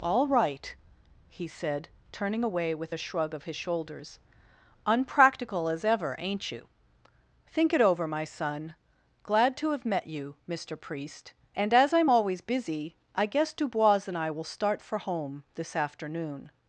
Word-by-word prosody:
"All 220 +11 +3
right," 230 - +1 0.6
he 175 - -8
said, 155 -1 -5 0.2
turning 210 +3 -2
away 175 -8 0
with 165 +1 -6
a 165 - -4
shrug 160 -2 -3
of 150 -2 -9
his 160 -2 -7
shoulders. 160 -3 -6 0.7
"Unpractical 245 - +5
as 160 0 -3
ever, 220 +1 +1
ain't 195 +3 -4
you? - - -11 0.8
Think 320 +1 +2
it 320 - +5
over, 175 -6 +5
my 155 0 -3
son. 155 0 -6 0.5
Glad 230 +5 +3
to 310 +1 -1
have 265 -5 -3
met 195 -4 0
you, 145 -2 -9
Mister 165 -2 -7
Priest, 150 -1 -11 0.2
and 205 +3 0
as 270 +6 +7
I'm 330 -5 +6
always 205 -7 +4
busy 165 -10 -4 0.2
I 205 +2 +2
guess 305 +7 +1
Dubois 220 -8 +3
and 175 -3 -4
I 160 0 -1
will 155 +1 -6
start 205 +6 -2
for 215 - -5
home 145 -7 -6
this 165 +1 -7
afternoon." 150 -1 -5
175 Hz, 160 wpm, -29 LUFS, 155-225 Hz, 0.8 s, as